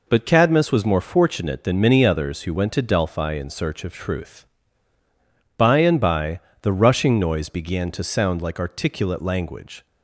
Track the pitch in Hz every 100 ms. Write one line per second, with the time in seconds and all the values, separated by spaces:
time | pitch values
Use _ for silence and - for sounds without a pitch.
0 | _ 117 - 165 170 160 151 117 107 95
1 | - 180 170 - 82 65 - 90 113 131
2 | 117 78 71 71 - 82 104 - 120 90
3 | 80 - 78 78 69 - 82 76 90 -
4 | - 71 - - _ _ _ _ _ _
5 | _ _ _ _ _ - 117 143 170 165
6 | 98 78 78 87 _ _ 107 95 113 131
7 | 143 113 85 80 76 90 82 90 87 -
8 | 85 - 98 87 82 82 87 - 160 -
9 | 95 90 90 92 82 53 - - _ _